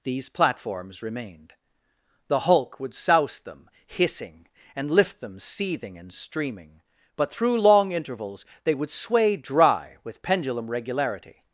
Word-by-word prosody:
These 130 0 -5
platforms 95 +2 -2
remained. 110 -9 -11 0.7
The - - +1
hulk 165 -9 +2
would 135 -3 -8
souse 165 -5 +3
them, - - -18 0.2
hissing, 80 +1 -1 0.3
and 140 +2 -5
lift 200 +5 +3
them 95 -1 -13
seething 165 - -2
and 90 +1 -14
streaming, 95 - -5 0.3
but 145 -1 -1
through 235 0 0
long 205 -2 +7
intervals 115 - -7 0.2
they 155 - +2
would 150 +1 -5
sway 220 +2 +3
dry 155 +1 +3
with 115 - -13
pendulum 130 -11 -2
regularity. 120 -4 -5
135 Hz, 135 wpm, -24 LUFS, 100-170 Hz, 0.7 s, long